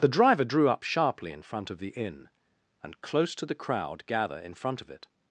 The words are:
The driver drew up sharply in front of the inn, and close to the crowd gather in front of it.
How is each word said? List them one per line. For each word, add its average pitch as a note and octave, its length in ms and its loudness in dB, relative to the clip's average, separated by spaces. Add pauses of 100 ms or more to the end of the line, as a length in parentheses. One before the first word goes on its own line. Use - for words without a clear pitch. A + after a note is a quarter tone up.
The C#3+ 60 6
driver F3 360 6
drew C#3 240 4
up B2 140 2
sharply C3 500 -2
in D2+ 120 -12
front G#2 260 -8
of F#2 80 -8
the F#2+ 120 -8
inn, F2 400 -8 (520)
and - 200 -14
close E3 340 0
to - 100 -6
the D3+ 80 -6
crowd E2 540 -4
gather G#2 320 -2
in F2 160 -12
front C3 260 -4
of - 80 -18
it. C2+ 160 -16 (240)